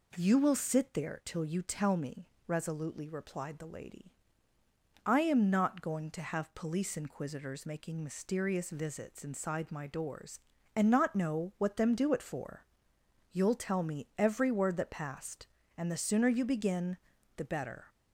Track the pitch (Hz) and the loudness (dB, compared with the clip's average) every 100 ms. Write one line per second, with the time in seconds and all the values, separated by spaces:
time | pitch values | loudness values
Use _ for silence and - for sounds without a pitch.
0 | _ - 175 262 294 269 - 254 262 - | _ 0 4 6 6 2 2 2 2 -4
1 | 156 151 - 170 156 175 180 - 202 180 | -6 -8 -6 -4 -2 -4 -4 0 2 2
2 | 131 - 175 _ - 113 - 151 160 - | -2 -8 -18 _ -4 -2 -2 -4 -6 -6
3 | 151 156 - 147 139 151 160 120 69 - | -10 -10 -10 -8 -8 -10 -12 -12 -12 -16
4 | - _ _ _ _ _ _ _ _ _ | -20 _ _ _ _ _ _ _ _ _
5 | - 254 320 277 196 190 185 180 165 156 | 2 4 6 4 6 4 2 0 -6 -6
6 | 156 - 151 160 151 - 160 180 190 165 | -6 -8 -4 -4 -6 -8 -4 -2 -4 -6
7 | 147 - 143 147 139 139 160 151 - 165 | -8 -8 -8 -6 -8 -8 -8 -10 -8 -8
8 | 151 - - 185 190 180 175 151 156 143 | -8 -10 -4 -2 0 -2 -4 -6 -6 -6
9 | - - 143 139 170 156 156 151 143 160 | -12 -12 -10 -6 -4 -4 -4 -8 -6 -6
10 | 156 - - - _ _ _ 220 214 254 | -6 -8 -14 -18 _ _ _ 4 6 8
11 | 320 196 165 156 180 _ 202 - 226 233 | 4 2 0 0 -4 _ -2 2 2 4
12 | 285 277 - 139 - - _ _ _ _ | 2 2 -2 -8 -8 -14 _ _ _ _
13 | _ _ _ 175 190 247 - 185 165 147 | _ _ _ 2 2 2 0 -2 0 -6
14 | - - 214 214 262 214 190 175 - - | -8 2 2 4 2 4 2 2 -4 -6
15 | 147 131 - - - _ _ - 170 165 | -8 -8 -14 -16 -20 _ _ -6 -4 -2
16 | - 208 247 240 247 254 208 180 180 180 | 2 4 4 4 0 0 2 0 -2 -4
17 | _ _ _ - 151 156 123 - - _ | _ _ _ -10 -4 -4 -4 -10 -16 _
18 | _ | _